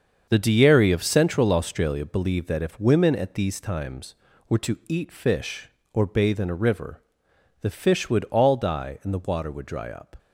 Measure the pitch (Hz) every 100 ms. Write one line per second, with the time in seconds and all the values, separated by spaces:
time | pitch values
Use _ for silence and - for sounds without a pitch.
0 | _ _ _ 113 113 110 139 143 101 85
1 | - 151 165 - 110 85 - - 80 71
2 | 73 98 92 90 82 80 82 - 107 156
3 | 175 135 92 - 98 - - 85 69 65
4 | - _ _ _ _ 113 - 107 - 165
5 | - - 127 85 - - - _ _ 113
6 | 101 110 104 104 90 87 117 107 58 -
7 | _ _ _ _ _ _ 104 - 185 185
8 | - 110 - 110 135 131 95 76 67 69
9 | 98 95 90 82 78 71 67 71 60 50
10 | - - _